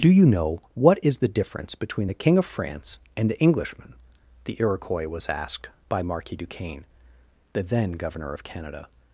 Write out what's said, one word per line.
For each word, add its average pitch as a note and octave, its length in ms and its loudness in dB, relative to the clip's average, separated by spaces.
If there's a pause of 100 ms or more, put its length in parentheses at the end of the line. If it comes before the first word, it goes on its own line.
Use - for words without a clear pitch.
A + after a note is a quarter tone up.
"Do D#3+ 80 6
you F#3 160 8
know E2+ 360 2 (120)
what D#3 300 6
is C#3+ 140 2
the B2+ 100 0
difference - 480 -4
between G#2+ 320 -4
the F#2+ 80 -4
King E3 240 4
of F#3 80 2
France - 540 -10 (180)
and A2 120 0
the A2+ 120 -2
Englishman?" D#3 540 0 (500)
the A2 120 -8
Iroquois F#2 520 -2
was E2 180 -6
asked - 400 -6 (220)
by F#2 140 -2
Marquis F2 340 -8
Duquesne, E2 480 -12 (680)
the G2+ 120 -4
then G#2 280 0
governor E2 420 -8
of D2 80 -12
Canada. D2+ 460 -14 (260)